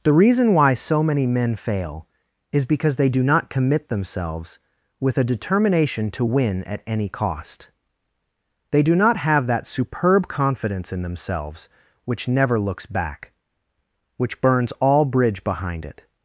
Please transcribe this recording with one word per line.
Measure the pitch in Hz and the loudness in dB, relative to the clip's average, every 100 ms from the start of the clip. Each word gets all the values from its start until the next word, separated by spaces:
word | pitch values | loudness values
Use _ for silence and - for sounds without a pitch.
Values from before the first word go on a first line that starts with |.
The | 156 | 4
reason | 151 214 247 233 | 6 6 6 4
why | 175 143 | 4 4
so | 127 - 151 | 2 0 0
many | 156 147 127 | 0 0 0
men | 123 120 | 0 0
fail | 113 - 98 85 76 - _ _ _ _ | -2 -4 -4 -4 -8 -14 _ _ _ _
is | 147 | -2
because | 131 151 156 131 | 0 0 0 2
they | 139 | 2
do | 127 | 2
not | 127 160 - | 2 2 0
commit | 135 131 156 _ | -2 0 0 _
themselves | 107 95 98 85 80 82 - _ _ _ _ | -6 -4 -6 -6 -8 -10 -16 _ _ _ _
with | 131 131 | -2 0
a | |
determination | 120 120 - 196 214 170 151 - 107 | 0 -2 0 0 2 2 0 -2 -4
to | - | -2
win | 120 131 117 92 | 0 2 0 -2
at | - 104 - | -6 -10 -4
any | 110 104 | -4 -4
cost. | - 101 78 - - - _ _ _ _ _ _ _ _ _ _ | -4 -4 -4 -10 -16 -20 _ _ _ _ _ _ _ _ _ _
They | 147 | 2
do | 151 170 | 4 4
not | 214 220 | 2 2
have | 147 151 123 | 0 0 2
that | 117 - | -2 -2
superb | - 123 - 175 196 185 | -4 -4 0 2 2 0
confidence | - 139 127 107 98 87 | -2 -2 -2 -4 -4 -4
in | 95 | -6
themselves | 90 87 - 85 76 80 - _ _ _ | -6 -6 -4 -4 -6 -12 -18 _ _ _
which | - 117 - | -6 -4 -2
never | 131 135 117 | 0 2 0
looks | 101 90 - | 0 -4 -6
back; | 95 82 71 - _ _ _ _ _ _ _ _ - | -4 -4 -8 -18 _ _ _ _ _ _ _ _ -6
which | 123 - | -6 0
burns | 131 127 120 - | 2 2 0 0
all | 135 143 147 | 2 4 2
bridge | 127 120 98 | 2 0 0
behind | 104 90 92 82 76 | -6 -4 -6 -6 -10
it. | - _ _ | -16 _ _